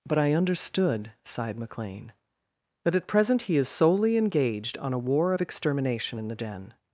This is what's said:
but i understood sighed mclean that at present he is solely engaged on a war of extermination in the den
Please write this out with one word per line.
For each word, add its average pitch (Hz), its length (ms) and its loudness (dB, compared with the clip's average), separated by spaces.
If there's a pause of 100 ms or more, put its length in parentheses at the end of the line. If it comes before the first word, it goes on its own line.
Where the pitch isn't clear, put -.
but 151 120 0
i 147 160 4
understood 165 800 0 (100)
sighed 113 340 -6
mclean 107 540 -8 (720)
that 170 120 0
at 180 120 -2
present 214 360 2
he 180 120 0
is 135 140 4
solely 208 500 4
engaged 131 600 0
on 135 140 -4
a 127 60 0
war 147 360 0
of 180 100 0
extermination 131 760 -2
in 110 100 -6
the 113 80 -6
den 104 400 -8 (180)